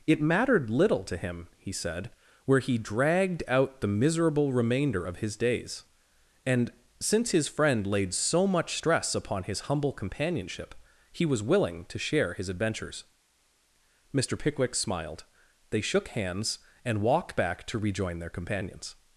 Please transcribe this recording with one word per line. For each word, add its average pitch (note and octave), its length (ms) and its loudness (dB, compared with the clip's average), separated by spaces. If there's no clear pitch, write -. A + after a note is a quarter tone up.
'It C#3+ 140 4
mattered E3+ 480 4
little C3+ 340 4
to - 140 -6
him,' E2+ 400 -8
he - 140 -8
said, F2+ 400 -6
'where C3+ 140 6
he B2 180 0
dragged D#3 720 0
out C3 340 2
the - 60 0
miserable D3 680 2
remainder A#2+ 540 2
of F2+ 120 -6
his G#2+ 180 -4
days; - 480 -2
and B2 260 2
since A#3+ 300 2
his D#3 180 2
friend B2+ 360 2
laid G2 280 0
so F#3 340 2
much F3 300 0
stress - 400 0
upon G2 280 -2
his G2+ 180 -4
humble C#3+ 320 0
companionship, G#2 840 -6
he - 140 0
was B2+ 180 2
willing G#2 420 2
to - 140 -10
share A#2+ 340 0
his F#2 160 -6
adventures.' G2 560 -4
Mister C3+ 240 0
Pickwick C#3 380 0
smiled; E2 500 -4
they A2 100 0
shook - 280 0
hands, G2 500 -4
and A2 160 0
walked C#3 340 0
back F2+ 300 -2
to - 140 -4
rejoin F#2+ 400 -2
their E2+ 100 -8
companions. F#2+ 680 -8